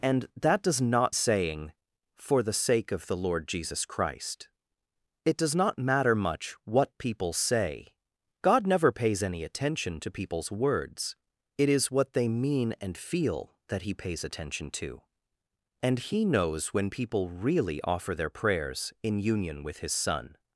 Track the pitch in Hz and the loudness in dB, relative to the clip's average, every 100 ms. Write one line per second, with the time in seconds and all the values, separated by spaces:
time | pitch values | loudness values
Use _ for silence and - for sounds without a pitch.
0 | 135 131 - - 156 202 190 131 123 120 | 2 2 0 0 2 4 2 2 2 4
1 | 123 - - 104 85 76 78 _ _ _ | 2 2 2 4 2 -2 -10 _ _ _
2 | _ _ - 135 107 - - 117 101 92 | _ _ 0 2 2 0 2 2 2 -6
3 | - 92 92 85 78 90 78 - - - | -2 -2 0 -2 -2 -6 -4 -6 -6 -2
4 | 85 65 - - - _ _ _ _ _ | -2 -2 -12 -12 -16 _ _ _ _ _
5 | _ _ - 156 160 165 202 - 131 135 | _ _ -2 0 0 2 0 0 0 4
6 | 123 110 92 78 - - - 120 139 _ | 4 4 2 -2 -8 -14 2 2 2 _
7 | 127 107 87 - - 117 90 64 - _ | -6 -2 -2 0 0 2 0 -4 -14 _
8 | _ _ _ _ 180 247 190 185 156 - | _ _ _ _ 4 4 4 4 4 4
9 | 117 98 98 85 78 - 143 156 - 80 | 0 2 -2 -4 -8 -4 -4 -2 -4 -6
10 | 90 - 95 82 - 101 139 104 69 - | -8 -8 -4 -4 -4 -2 0 0 -4 -8
11 | - - _ _ _ - 143 139 - 131 | -10 -10 _ _ _ 0 4 4 2 0
12 | 135 135 120 117 135 139 117 - 98 87 | 0 0 0 0 0 0 0 -2 -8 -8
13 | - 175 139 73 - _ _ 98 90 95 | -4 0 0 -2 -8 _ _ -6 -4 -6
14 | 92 82 76 - 76 - 73 - 73 58 | -6 -6 -6 -8 -8 -8 -8 -8 -8 -10
15 | _ _ _ _ _ _ _ _ 127 123 | _ _ _ _ _ _ _ _ 0 0
16 | - 208 214 120 85 78 - 101 98 - | 0 0 2 4 2 -2 -2 -2 -2 -4
17 | 117 107 90 90 120 175 92 76 - 87 | -2 -2 -2 -2 0 2 0 -2 -2 -2
18 | - 82 80 - 107 90 69 - - _ | -2 -4 -4 0 0 0 -2 -6 -10 _
19 | 110 104 104 107 87 73 73 - 80 - | -2 0 0 0 -2 -6 -10 -8 -4 -2
20 | - 76 58 - _ | -2 -2 -4 -18 _